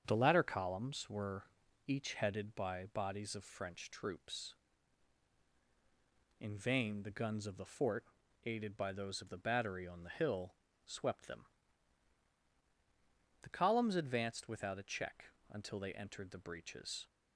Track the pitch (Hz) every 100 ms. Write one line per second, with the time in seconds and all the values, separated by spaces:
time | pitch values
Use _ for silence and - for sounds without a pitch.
0 | - 110 131 175 - - 92 92 127 143
1 | - 101 101 95 - _ _ _ - 139
2 | - - 104 104 104 - 95 92 95 107
3 | 98 101 104 101 - - 92 85 - -
4 | 110 82 - - - - _ _ _ _
5 | _ _ _ _ _ _ _ _ _ _
6 | _ _ _ _ 110 104 120 131 110 104
7 | 101 101 113 110 104 98 95 - 131 104
8 | - _ _ _ 120 113 107 101 98 98
9 | 98 95 92 90 110 120 110 92 90 87
10 | 85 - 160 95 90 _ _ _ - -
11 | 131 - - 58 - _ _ _ _ _
12 | _ _ _ _ _ _ _ _ _ _
13 | _ _ _ _ - - 185 233 240 180
14 | 139 120 117 - - 110 101 95 - -
15 | - - - _ _ 107 - 104 95 -
16 | 101 - 95 92 87 85 - - - -
17 | - _ _